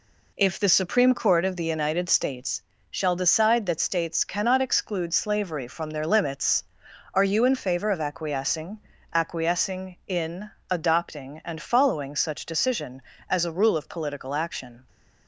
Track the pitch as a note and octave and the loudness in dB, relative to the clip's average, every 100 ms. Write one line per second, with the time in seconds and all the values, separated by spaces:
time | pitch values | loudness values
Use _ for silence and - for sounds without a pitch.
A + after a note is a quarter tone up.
0 | _ _ _ - G3 - G3 - F#3 B3 | _ _ _ 0 0 2 2 2 2 4
1 | B3+ B3 G#3 E3+ F#3 F3 D#3+ D#3+ D3+ D#3+ | 4 4 4 4 2 -2 -2 0 0 0
2 | F3+ - D#3+ B2+ - - _ _ _ - | 0 0 -2 -4 -8 -8 _ _ _ -2
3 | F#3 F3+ F#3 - A3 A#3 F#3+ E3 - F#3 | 0 2 0 4 4 4 2 -2 -2 -2
4 | E3+ - - G3+ A3 C4 C4 - - G3 | -2 -4 -4 -2 2 2 2 -2 -2 -4
5 | E3+ - G#3 G#3 F#3 D3+ B2+ - D#3 D#3 | -2 -2 0 -2 -2 -4 -6 -6 -4 -2
6 | D#3 G#3+ D3+ C#3 - - - _ - - | 2 2 2 -2 -2 -2 -4 _ -20 -20
7 | - F#3+ G3 G#3 B3 C4+ F#3+ F3 G#3 F3 | -4 0 2 4 4 2 0 0 0 0
8 | D3 - D#3 C#3 C#3 D#3+ E3 G#3+ - - | -2 -4 -4 -2 -2 -4 -6 -10 -14 -20
9 | _ E3 D#3+ E3+ D#3+ F3 - F#3 F#3 F3+ | _ -2 0 0 0 0 -2 -4 -8 -12
10 | - F3+ D#3+ F3 G#3 _ _ F3 D#3+ E3 | -4 -2 -2 -4 -10 _ _ 0 4 2
11 | E3+ D3 C3+ D3+ - D#3+ - A#3+ C#4 D#3+ | 0 -10 -10 -10 -8 -8 2 4 4 2
12 | C#3 D3 - D3 - D#3+ B3+ A#3+ C3+ C3 | -2 -2 -2 -4 -4 -2 0 -2 -6 -10
13 | - - - F#3 E3 D#3+ A3 E3 - E3+ | -18 -20 -4 -2 -2 2 4 4 -2 -4
14 | D3+ C#3+ C3 D3 E3 - B2+ A#2+ C3 _ | -4 -4 -4 -2 -2 -6 -12 -16 -20 _
15 | _ _ | _ _